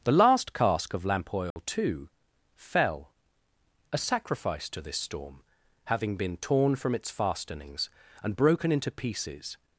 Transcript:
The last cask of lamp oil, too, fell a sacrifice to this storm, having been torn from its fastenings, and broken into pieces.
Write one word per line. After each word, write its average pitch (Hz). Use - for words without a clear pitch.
The 120
last 233
cask 98
of 90
lamp 98
oil, 92
too, 85
fell 85
a 147
sacrifice -
to -
this 73
storm, 71
having 110
been 90
torn 139
from 123
its -
fastenings, 76
and 107
broken 160
into 139
pieces. -